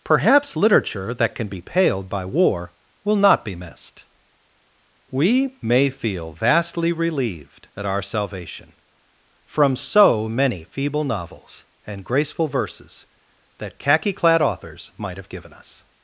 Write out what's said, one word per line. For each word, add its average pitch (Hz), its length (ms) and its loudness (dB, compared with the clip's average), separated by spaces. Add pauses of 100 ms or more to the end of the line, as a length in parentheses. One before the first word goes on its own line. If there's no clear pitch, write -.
Perhaps 185 520 2
literature 139 580 2
that 117 220 0
can 107 120 -4
be 95 140 -8
paled 101 480 0
by 95 160 -4
war 98 480 0 (300)
will 208 120 0
not 196 300 4
be 95 100 -6
missed. - 500 -14 (1080)
We 240 500 2
may 127 280 4
feel 90 420 -4
vastly 165 640 0
relieved 139 840 -4
at 101 80 -8
our 98 180 -2
salvation 95 680 -6 (720)
from 135 320 2
so 127 500 4
many 113 380 0
feeble 143 400 -4
novels 87 600 -6 (220)
and 98 160 -8
graceful 151 440 0
verses 120 600 -6 (520)
that 98 200 -10
khaki 160 320 0
clad 165 300 2
authors 87 560 -4
might 92 200 -6
have 95 120 -14
given 85 240 -12
us. - 320 -16 (180)